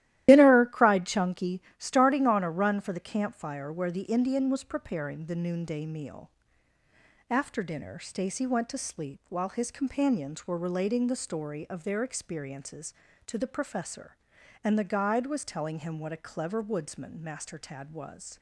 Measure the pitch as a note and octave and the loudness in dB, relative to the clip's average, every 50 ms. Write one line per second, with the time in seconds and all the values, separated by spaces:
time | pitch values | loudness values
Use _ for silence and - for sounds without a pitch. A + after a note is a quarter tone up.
0 | _ _ _ _ _ - C4+ D4 C#4+ C#4 B3+ A#3+ A#3+ A#3+ - - B3 G#3+ G3+ F#3+ | _ _ _ _ _ 12 12 12 12 12 10 8 6 4 4 6 6 6 6 4
1 | F3 - - G#3+ F3+ F3+ F3+ - F#3+ F3+ F3+ F#3+ _ - _ _ - - - C4 | 0 0 0 0 0 0 -2 -4 -4 -4 -4 -6 _ -18 _ _ -12 0 4 6
2 | B3+ C4+ C4+ C#4+ C4+ B3 G#3+ G3+ F#3 E3+ D#3+ F3 G3+ G#3 G3+ G3+ - - F3+ E3+ | 6 6 6 4 4 4 4 2 0 -2 0 0 0 2 0 -2 -4 -6 -8 -8
3 | _ - - G#3+ G#3 - - - - D3+ C#3+ C#3+ C#3 D3 D#3+ F3 F3+ F3 E3+ F#3+ | _ -6 -4 -4 -4 -4 -6 -10 -10 -10 -8 -8 -8 -8 -6 -4 -4 -4 -4 -6
4 | G3 - A3 A#3+ B3+ C4 C4 C#4 C4+ C4 C4+ C4 - _ - D4 _ - - D#3+ | -4 0 0 2 2 2 0 0 0 0 0 -2 -4 _ -8 -8 _ -6 -6 -6
5 | D3 C#3+ C#3+ D3 D#3+ D#3 F3 E3+ E3+ F3 E3+ E3+ E3+ D#3+ D#3+ D3+ D#3 D#3 D#3 D#3 | -4 -6 -8 -8 -8 -6 -4 -4 -4 -4 -4 -4 -6 -6 -6 -8 -6 -8 -8 -10
6 | D3 A#2 - - - - _ _ _ _ _ _ _ _ _ _ _ _ _ _ | -10 -12 -14 -16 -20 -20 _ _ _ _ _ _ _ _ _ _ _ _ _ _
7 | _ _ _ _ _ _ A#3 C4 C#4+ - - - F#3+ D3+ E3 C#3 - F#2 G#2 E3 | _ _ _ _ _ _ -2 -2 -2 -2 -6 -6 -6 -4 -6 -8 -8 -10 -12 -14
8 | - - - - F#3 F#3+ - - C4 B3+ B3+ A#3 A#3 - - C4 - - - - | -14 -10 -6 -4 -4 -4 -2 -4 -2 0 0 0 0 -2 -6 -8 -8 -8 -8 -8
9 | D#3 C#3 C#3 - _ _ F#3 F3 F#3 F#3+ - A#3+ - - - - C#4+ B3+ - C#4+ | -10 -10 -10 -16 _ _ -4 -4 -4 -4 -4 -4 -6 -6 -4 -6 -6 -4 0 0
10 | C#4 C#4 B3 F3 C#3 C#3 D#3 - - - F3 E3+ F3 F3+ F3+ F#3 F#3 G#3 A#3+ B3 | 2 2 2 0 -2 -6 -10 -10 -6 -4 -4 -2 -2 -2 0 0 0 2 2 2
11 | B3 A#3+ C4 - - - - D#3 D3+ D3 D3 D3+ E3 - F#3+ F3 D#3 G#3 G3 G#3+ | 2 0 0 -4 -4 -6 -6 -6 -4 -6 -8 -10 -8 -8 -10 -8 -4 -4 -2 -2
12 | B3 B3+ - - - - F3 D#3 C#3+ C3+ C#3 C3+ - - - D3 D#3 - _ _ | -4 -4 -6 -10 -8 -6 -8 -8 -6 -8 -10 -12 -12 -14 -16 -14 -14 -14 _ _
13 | _ _ _ _ _ - - G#3 B3+ B3+ - - C#4+ - - G3 D#3 - - - | _ _ _ _ _ -6 -4 -4 -4 -2 -2 -6 -6 -4 -4 -6 -6 -6 -12 -14
14 | - - - _ _ _ _ - - - - - - G#3+ G#3+ G#3+ G#3 - G#3+ G3+ | -16 -18 -20 _ _ _ _ -20 -20 -20 -20 -4 0 2 2 2 0 0 0 0
15 | G3 G3+ A3 A#3+ B3 C#4 D4+ C#4 - - - E3 D#3 D#3 D#3+ D#3+ C#3+ E3+ D#3+ D#3 | 2 2 2 0 0 -2 -6 -6 -6 -6 -6 -4 -4 -4 -6 -6 -8 -8 -8 -6
16 | D#3 D#3 E3 D#3+ - - - F3 D#3 E3+ G#3 A3+ G#3+ G#3 A3+ F3 D3+ - - - | -6 -8 -10 -10 -12 -10 -6 -6 -4 -2 -2 -4 -4 -2 -4 -4 -4 -6 -12 -12
17 | C3 - - E3 D#3+ D#3+ D3 D#3 - - - D3+ - - D#3 C3 C#3 D3 D#3 D#3+ | -12 -12 -12 -12 -10 -10 -10 -10 -12 -14 -14 -16 -14 -14 -14 -14 -14 -12 -12 -12
18 | C3+ - E2+ - - - - - | -12 -12 -14 -16 -18 -18 -18 -18